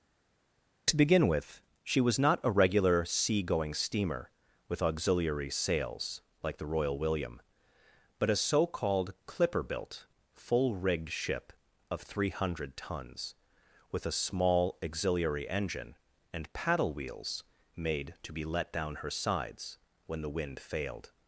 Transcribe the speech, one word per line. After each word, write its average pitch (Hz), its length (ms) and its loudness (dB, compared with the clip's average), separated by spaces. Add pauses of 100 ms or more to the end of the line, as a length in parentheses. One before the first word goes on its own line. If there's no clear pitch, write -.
(880)
To 156 80 0
begin 151 300 8
with, 76 340 0 (240)
she - 160 2
was 120 180 4
not 147 240 4
a 131 60 2
regular 92 560 6
sea 104 380 0
going 80 320 0
steamer 82 560 -2 (380)
with 87 120 -4
auxiliary 80 720 2
sails - 720 -4 (200)
like 78 140 -4
the - 80 -8
Royal 76 320 0
William, 71 460 -2 (760)
but 107 120 4
a 107 40 6
so 151 300 2
called 95 480 0 (140)
clipper 170 340 0
built, 64 460 -8 (260)
full 123 400 0
rigged 87 380 0
ship - 420 -4 (380)
of 85 100 -4
three 101 300 -2
hundred 80 440 -4
tons - 600 -10 (560)
with - 160 -4
a - 140 -2
small 90 640 2
auxiliary 80 640 0
engine 80 480 -6 (380)
and 80 220 -8
paddle 117 400 -2
wheels 58 480 -8 (340)
made 78 460 -4
to - 100 -12
be 78 100 -6
let 80 300 -4
down 76 300 -6
her 73 80 -6
sides 69 640 -6 (300)
when 80 160 -6
the 73 120 -6
wind 71 240 -4
failed. 69 520 -8 (160)